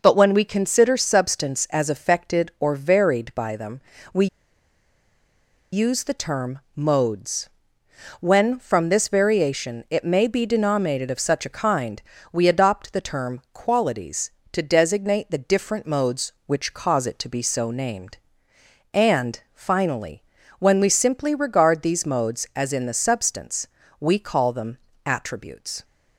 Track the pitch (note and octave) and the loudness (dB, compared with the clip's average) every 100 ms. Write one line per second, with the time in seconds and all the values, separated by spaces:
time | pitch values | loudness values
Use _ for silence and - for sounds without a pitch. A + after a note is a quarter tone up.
0 | F#3+ F#3+ G3+ G3+ G#3 G3+ F#3+ - A#3 B3+ | 6 6 6 4 0 -2 0 4 4 4
1 | - G3+ F3+ - C#3+ C3+ - D#3 D3+ C#3+ | 2 2 2 -4 -4 -4 -4 -2 -2 -4
2 | - F3 - E3+ E3+ _ D3 C#3 C#3+ F#3+ | 0 -2 0 -2 -2 _ -4 -2 2 4
3 | F#3+ B2 A2+ - A2 G#2+ G#2+ C3 _ - | 4 0 -4 -8 -6 -8 -10 -12 _ -20
4 | - F#3 G3 _ _ _ _ _ _ _ | -6 0 0 _ _ _ _ _ _ _
5 | _ _ _ _ _ _ _ F#3+ A#3 B3+ | _ _ _ _ _ _ _ -2 0 -2
6 | - C#4 - C3+ B2+ C3+ _ - D3 C#3+ | -4 -6 -4 -4 -4 -10 _ -4 2 2
7 | A#2+ G2+ - - - _ _ _ _ _ | 2 -2 -8 -10 -10 _ _ _ _ _
8 | - - F3 G3 A3 B3+ - F3+ E3 G3+ | -20 -6 2 4 4 -2 0 0 2 0
9 | - G3 G#3 G#3+ D3 C#3 B2+ A#2 - E3 | 2 0 2 2 0 -2 -8 -12 -4 -4
10 | E3+ F#3 A#3 A#3+ A#3 A3+ G#3 G#3 F3 C3+ | 0 2 2 0 0 0 2 0 0 -2
11 | C3 B2+ - D#3+ C#3 - G#3+ F3+ A#2 G2+ | -4 -6 -2 -2 -2 -4 -2 0 -4 -10
12 | - - - E3+ F3 F3 G3 G#3 - G3 | -18 -20 -8 2 4 6 4 2 -6 -8
13 | - C#3+ B2 B2+ _ - - A#3+ F3 G#2+ | -6 -6 -6 -8 _ -8 0 0 0 -4
14 | D#2 - - _ _ - D3+ E3 E3 G3+ | -8 -8 -10 _ _ -8 4 4 4 0
15 | G3 G#3 - D3+ B2+ F#3+ - G#3+ - C#3+ | -2 -2 -2 -8 0 -2 0 -8 -2 0
16 | C3 B2+ - _ - C#3+ - - F3+ D3 | 0 -2 -8 _ -6 -4 -4 -4 0 0
17 | B2 - - A#2+ - - A#2 B2 C3 G2 | 0 -8 -8 -6 -4 -4 -4 -4 -6 -8
18 | F#2 - _ _ _ _ _ _ _ G3 | -14 -20 _ _ _ _ _ _ _ 2
19 | A3 D3+ B2 A#2 _ _ - F#3 F#3 B2 | 4 2 0 -8 _ _ -2 0 0 -2
20 | F#2 D2 _ _ _ _ F#3+ G3 G3+ - | -8 -14 _ _ _ _ 2 4 2 2
21 | B3 C4 D4 D4 C#4+ G3+ D#3+ E3 E3 E3+ | 0 0 -4 -4 0 4 4 4 -2 -2
22 | D3+ C3 A2+ A#2+ - - C3+ C#3 B2 A2+ | -2 -2 -2 -6 -10 -6 -4 -4 -4 -2
23 | - A#3 - - D2 - - _ _ _ | 0 0 -2 -6 -10 -10 -10 _ _ _
24 | D3+ G3+ - D3 B2 A#2+ A2 B2 _ _ | 0 0 0 0 0 -2 -8 -12 _ _
25 | - B2+ - A2 - B1+ - - _ _ | -4 -4 -6 -12 -12 -16 -14 -14 _ _
26 | _ | _